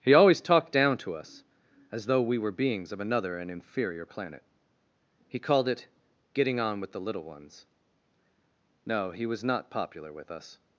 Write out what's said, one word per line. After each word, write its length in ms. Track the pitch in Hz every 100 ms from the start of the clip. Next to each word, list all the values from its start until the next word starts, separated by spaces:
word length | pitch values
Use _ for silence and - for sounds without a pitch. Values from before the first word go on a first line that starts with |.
He 120 | -
always 260 | 147 196 165
talked 300 | - 170 -
down 260 | 139 139 127
to 140 | -
us 300 | 80 - - _ _ _ _ _
as 140 | 113 101
though 160 | 131
we 160 | 117 120
were 140 | 107
beings 400 | 95 131 104 87
of 80 | 101
another 380 | 104 120 92 87
and 140 | 87
inferior 540 | 87 - - 104 85 82
planet. 380 | - 90 71 _ _ _ _ _ _ _ _ _
He 120 | 123
called 280 | - 139 127
it, 200 | 120 - _ _ _ _
"Getting 260 | 139 131 123
on 200 | 110 101
with 140 | 95
the 80 | 98
little 220 | 95 101
ones." 420 | 80 73 73 - _ _ _ _ _ _ _ _ _ _ _ _ -
No, 260 | 110 92
he 140 | 87 117
was 180 | 113
not 260 | 123 123 -
popular 440 | 120 85 85 78
with 180 | 76 73
us. 280 | 82 - - _